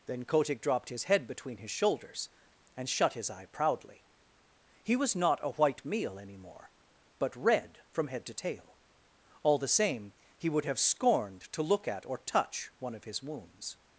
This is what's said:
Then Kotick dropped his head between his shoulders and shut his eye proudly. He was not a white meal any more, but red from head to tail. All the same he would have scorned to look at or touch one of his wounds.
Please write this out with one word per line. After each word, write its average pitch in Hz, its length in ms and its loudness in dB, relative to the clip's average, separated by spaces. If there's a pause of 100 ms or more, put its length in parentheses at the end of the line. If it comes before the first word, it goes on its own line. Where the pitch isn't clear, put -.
Then 123 200 -6
Kotick 151 360 2
dropped 127 280 0
his 120 160 -8
head 180 220 4
between 123 300 -10
his 101 140 -10
shoulders - 580 0 (460)
and 127 120 -6
shut - 260 2
his 113 160 -6
eye 95 160 -10
proudly. - 580 -2 (800)
He 233 140 2
was 262 180 0
not 175 280 2
a 143 100 -2
white 147 320 2
meal 139 340 -4
any 98 180 -12
more, - 360 -18 (460)
but 131 180 -2
red 147 440 0 (100)
from 151 180 -2
head 123 180 -8
to 113 80 -10
tail. - 440 -8 (640)
All 151 160 6
the 131 100 -2
same 123 460 0 (240)
he 165 120 0
would 147 140 2
have 139 160 -2
scorned 113 640 2 (100)
to 156 100 -4
look 185 260 2
at 98 180 -6
or 127 120 -4
touch - 600 -2
one 120 160 -6
of 107 100 -12
his 107 180 -8
wounds. 123 560 -12 (200)